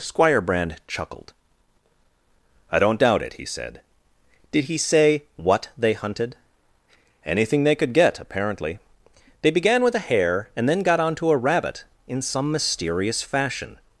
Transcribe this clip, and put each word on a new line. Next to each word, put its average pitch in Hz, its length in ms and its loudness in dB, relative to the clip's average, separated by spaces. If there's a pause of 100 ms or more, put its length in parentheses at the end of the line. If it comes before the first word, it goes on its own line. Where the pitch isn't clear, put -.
Squire 156 400 2
Brand 87 340 -2 (120)
chuckled. - 460 -12 (1400)
"I 82 80 2
don't 107 200 2
doubt 113 240 4
it," 58 100 -12
he 69 120 -14
said. 60 360 -12 (680)
"Did 151 140 0
he 160 120 -6
say 151 480 4 (100)
what 90 420 2
they 110 160 2
hunted?" 107 420 -6 (920)
"Anything 110 380 0
they 147 120 4
could 135 180 -2
get, 151 260 4
apparently. 98 600 -6 (640)
They 156 100 4
began 202 320 2
with 247 120 0
a 226 40 -2
hare, 95 560 0
and 120 120 0
then 180 160 0
got 170 160 2
on 160 160 -2
to 165 160 -2
a 151 60 2
rabbit, 139 480 -2 (220)
in 131 140 -6
some 135 300 -4
mysterious 95 720 -4
fashion. 127 580 -6 (220)